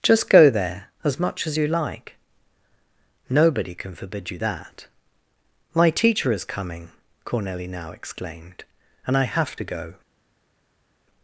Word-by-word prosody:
Just 225 0 +4
go 150 - +11
there 95 -4 -4
as 145 -1 -1
much 180 -1 -2
as 155 -1 -2
you 150 -1 +2
like! 165 -1 -4 1.1
Nobody 145 - +3
can 95 0 -10
forbid 95 +2 -9
you 90 - -10
that." - - -6 0.9
"My 165 0 +6
teacher 205 - +2
is 100 -4 -2
coming," 85 -4 -8 0.3
Cornelli 95 -6 -4
now 90 -3 -9
exclaimed, 85 0 -11 0.4
"and 135 +1 +2
I 135 - +3
have 115 - -2
to - - -6
go." - - -9
100 Hz, 135 wpm, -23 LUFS, -, 1.1 s, go